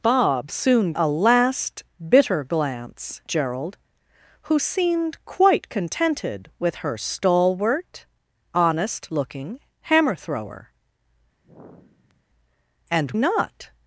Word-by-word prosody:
Bob 225 - +2
soon 230 -8 +2
a 165 -2 +2
last 240 - +2 0.2
bitter 255 - +5
glance 130 -5 -5
Gerald 145 +4 -3 0.6
who 310 -1 +1
seemed 335 -1 -1
quite 385 0 +3
contented 205 - -3
with 175 -1 -1
her - - -5
stalwart, 185 - 0 0.5
honest 170 +4 0
looking 145 - -6 0.2
hammer 315 -7 +4
thrower. 135 - -9 2.2
And 160 -4 0
not? 300 - -1
180 Hz, 85 wpm, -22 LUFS, -, 2.2 s, bitter